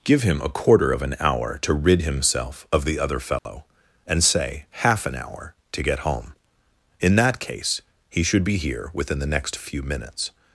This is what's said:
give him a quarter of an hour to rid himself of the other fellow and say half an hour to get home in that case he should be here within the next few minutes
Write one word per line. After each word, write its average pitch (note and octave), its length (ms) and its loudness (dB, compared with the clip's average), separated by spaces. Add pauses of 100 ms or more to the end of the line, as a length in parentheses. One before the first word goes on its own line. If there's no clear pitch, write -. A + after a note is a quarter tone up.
give C#3 200 4
him D#2+ 180 2
a - 80 -4
quarter D#2+ 420 6
of B1+ 140 0
an C2+ 160 -4
hour A#1+ 440 0
to E2 100 0
rid D#2+ 300 6
himself C#2 720 -2
of D2 140 2
the D2+ 140 -2
other C#2+ 200 -2
fellow - 460 -6 (400)
and E2+ 180 0
say C#2 460 0
half - 380 0
an B1+ 80 -6
hour - 400 -12 (160)
to - 120 -6
get C#2 160 0
home A#1+ 360 -6 (640)
in F#2 160 4
that A#2+ 240 2
case - 420 -6 (280)
he E2+ 140 -2
should F#2+ 200 2
be G2 140 0
here A#1+ 360 -6
within C#2+ 260 -4
the C#2 80 -2
next D2 300 -4
few - 260 -10
minutes C2 500 -8 (240)